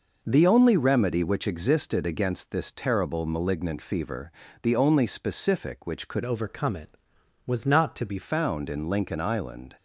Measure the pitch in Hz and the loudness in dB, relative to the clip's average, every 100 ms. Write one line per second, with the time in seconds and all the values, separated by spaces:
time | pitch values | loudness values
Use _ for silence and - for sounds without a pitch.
0 | _ _ - 131 175 240 247 196 127 135 | _ _ 2 4 6 6 6 6 4 4
1 | 98 85 85 98 - 85 98 156 - 98 | 4 2 0 0 -2 -2 0 0 0 -2
2 | 87 80 95 90 - 95 - - 135 110 | -2 -2 -2 -2 -4 -6 -6 -6 -2 0
3 | 85 82 80 80 90 90 85 76 - 92 | 0 -2 -2 -2 0 -2 -2 -6 -4 -4
4 | 69 64 80 - - - 117 117 143 151 | -4 -8 -10 -16 -20 -4 0 2 4 4
5 | 120 - 107 - - 190 65 62 - 80 | 2 -2 -6 -2 -2 -2 -4 -10 -8 -8
6 | - 107 117 110 110 - 139 87 - _ | -6 -6 -4 -4 -6 -4 -4 -4 -10 _
7 | _ _ _ _ - 123 135 147 160 - | _ _ _ _ -6 -2 2 2 2 -4
8 | 104 98 - 156 147 76 73 73 78 101 | -6 -6 -4 -2 -2 -2 -4 -4 -2 -2
9 | 92 78 90 113 67 60 65 - | -2 -4 -2 -4 -6 -10 -16 -18